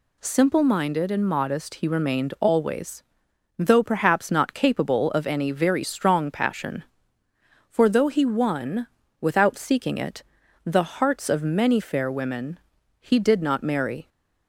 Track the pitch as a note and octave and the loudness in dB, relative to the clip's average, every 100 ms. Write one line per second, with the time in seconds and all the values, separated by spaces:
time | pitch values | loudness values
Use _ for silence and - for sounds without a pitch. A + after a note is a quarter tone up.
0 | _ _ - - C4+ D#4 C#4+ F#3+ D3 D3+ | _ _ -4 2 4 4 2 2 0 -2
1 | F#3 G3+ G3+ D3+ C3+ C#3+ - - D#3+ D#3+ | -2 -2 0 0 -2 -4 -8 -6 -4 -2
2 | D3 C3 C3+ - - E3 D3 - - - | 0 -2 -4 0 2 2 -2 -8 -10 -16
3 | _ _ _ _ _ - F3 A#3 A#3 G#3+ | _ _ _ _ _ -4 2 2 2 0
4 | F#3+ E3+ - E3 C#3+ - C#4 A#3 C#3+ B2 | 2 2 0 0 0 2 2 2 0 0
5 | D3+ D3+ D3 D3 C#3 C#3 E3+ F3 - - | 2 -2 -2 -4 -4 0 0 0 -4 0
6 | F#3+ F3 D3 - - - - - - _ | 2 2 0 -2 -4 -4 -10 -10 -14 _
7 | _ _ _ _ _ _ _ - A3 A3 | _ _ _ _ _ _ _ 2 4 4
8 | C#4+ D4 C4+ A3 A#3+ D3+ B2 A3+ A#3+ _ | 2 2 0 2 0 -2 -4 -6 -8 _
9 | _ _ D#3+ F#3+ G3+ - - C4 D#3 C#3+ | _ _ 0 4 2 2 -2 -2 0 -6
10 | C#3 - _ _ _ _ - F3+ E3 - | -8 -10 _ _ _ _ 0 0 0 -2
11 | C4+ C#4 - D3+ D3+ E3+ B3 A#3 - C#3 | -2 0 -2 -2 0 0 2 0 0 -4
12 | C3 C3+ C3 B2 C3 F3 _ _ _ _ | -2 -4 -6 -6 -8 -12 _ _ _ _
13 | - B3 G#3+ G#3+ D#3 C3+ D3 C#3+ B2+ B2+ | 0 2 4 2 2 -2 0 -2 -2 -6
14 | - _ _ _ | -14 _ _ _